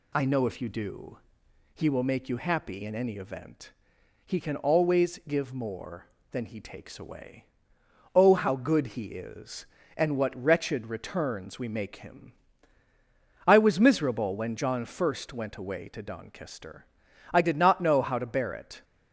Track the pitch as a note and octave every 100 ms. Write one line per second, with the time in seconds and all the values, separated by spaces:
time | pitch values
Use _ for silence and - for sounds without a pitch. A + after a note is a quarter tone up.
0 | _ D3 C3+ C#3 B2 - A#2+ A2+ G2+ G2+
1 | - - _ _ _ _ _ - D#3 C3
2 | C3 C3 B2+ A#2+ E3+ E3 - F#2+ G#2+ G#2+
3 | B2 G2+ F#2+ F2+ - - - _ _ _
4 | _ _ - F#3 D#3+ C#3+ - E3 F3 F3+
5 | F3 - - C#3+ C3 C3 A2+ F#2 E2 F2
6 | - _ _ C3 G#2+ A2 - - - -
7 | E2+ - - A#2 _ _ _ _ _ _
8 | _ F#3 F#3+ F#3 D#3 C3+ B2 D#3 B2+ -
9 | G2 F#2 - - - - - _ _ -
10 | D#3 C#3 C3 B2+ C3 E3+ - C3+ A2 A2
11 | - F#3+ C#3+ G#2 F#2 - A#2+ A2 G2+ -
12 | - - - _ _ _ _ _ _ _
13 | _ _ _ _ - G#3+ G#3+ E3+ B3+ G#3+
14 | C#3+ A2+ G2+ G2+ A2+ A2+ C3+ B2+ A#2 -
15 | F3 B2 - B2 G#2+ - F#2+ F2+ - -
16 | G#2 F2 F#2+ - - - D#2+ - _ _
17 | _ _ - F3 E3+ D3 F3 - E3+ C#3+
18 | A#2 B2 A#2+ C3+ A2 A1 - - _ _
19 | _